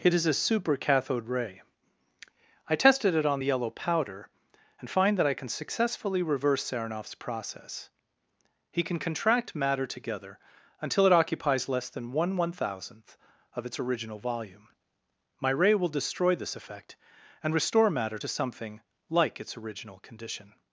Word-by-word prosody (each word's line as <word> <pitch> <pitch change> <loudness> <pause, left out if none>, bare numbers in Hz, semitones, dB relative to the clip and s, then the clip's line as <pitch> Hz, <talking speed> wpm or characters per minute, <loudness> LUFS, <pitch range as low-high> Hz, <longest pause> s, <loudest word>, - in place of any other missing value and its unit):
It 180 -1 +6
is 170 -1 +3
a 160 - +4
super 175 -3 +2
cathode 130 -4 +1
ray. 120 -6 -3 1.1
I 155 - +3
tested 265 -4 +6
it 155 -2 +3
on 140 -1 +1
the 135 0 -4
yellow 125 -4 +1
powder 145 - -2 0.5
and - - -11
find 195 +2 +3
that - - +4
I 140 - +3
can 130 -1 -7
successfully 205 - -1
reverse 145 -3 +1
Saranoff's 115 -3 -5
process. 115 -3 -8 0.8
He 170 - +1
can 170 0 -3
contract 220 +9 +1
matter 140 -3 0
together - - -8 0.4
until 195 -1 +4
it 185 - +8
occupies 155 -6 +2
less 125 -1 -1
than 120 0 -9
one 170 +6 0
one 170 -1 0
thousandth 110 - -7 0.4
of 120 - -5
its 125 -1 -6
original 115 -4 -4
volume. 105 -3 -6 0.7
My 130 - +2
ray 180 +10 +5
will 180 -4 +1
destroy 180 +5 +1
this - - -6
effect - - -14 0.5
and 155 +1 -1
restore 220 +7 +5
matter 110 - -2
to 105 - -7
something 115 -4 -4 0.3
like 165 -1 +2
its - - -8
original 110 -3 -10
condition." 110 -2 -10
140 Hz, 155 wpm, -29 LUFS, 115-175 Hz, 1.1 s, it